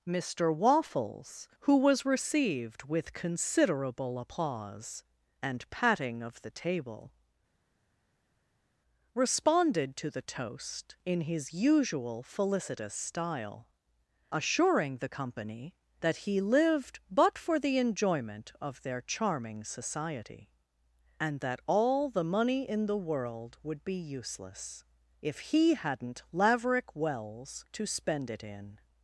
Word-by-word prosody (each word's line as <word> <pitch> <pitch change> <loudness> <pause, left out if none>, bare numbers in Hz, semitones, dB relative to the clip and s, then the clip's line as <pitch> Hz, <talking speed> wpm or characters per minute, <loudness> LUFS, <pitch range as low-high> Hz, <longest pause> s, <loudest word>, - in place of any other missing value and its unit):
Mister 175 -1 0
Waffles, 255 - +2
who 285 -1 +7
was 275 -1 +5
received 230 - +1
with 160 +3 -3
considerable 140 - +1
applause, 120 - -6 0.4
and 130 -3 -5
patting 135 - +2
of 115 +1 -11
the 110 - -12
table, 155 -7 -5 2.0
responded 260 - +4
to 155 +2 -5
the 130 - -7
toast - - -8
in 175 -1 0
his 160 -2 -4
usual 170 - +2
felicitous 155 - -3
style, 125 -11 -5 0.6
assuring 160 - +3
the 135 +1 -5
company 125 - -9 0.3
that 165 -2 +2
he 200 -2 -1
lived 285 +6 +3
but 325 - +6
for 325 -2 +1
the 280 -3 +1
enjoyment 175 - 0
of 140 -3 -8
their 125 -2 -6
charming 125 - -2
society, 135 +3 -7 0.7
and 150 -3 -2
that 125 -1 -3
all 260 +7 +4
the 185 -9 0
money 240 +9 +1
in 215 0 -1
the 205 0 0
world 125 - -5
would 155 -1 -7
be 190 - -4
useless, 125 - -9 0.4
if 150 -1 -5
he 320 +1 +5
hadn't 125 - -5
Laverick 240 +6 +3
Wells 130 -5 -5
to 215 - -4
spend 140 - -2
it 110 0 -9
in. 100 0 -14
160 Hz, 115 wpm, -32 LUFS, -, 2.0 s, who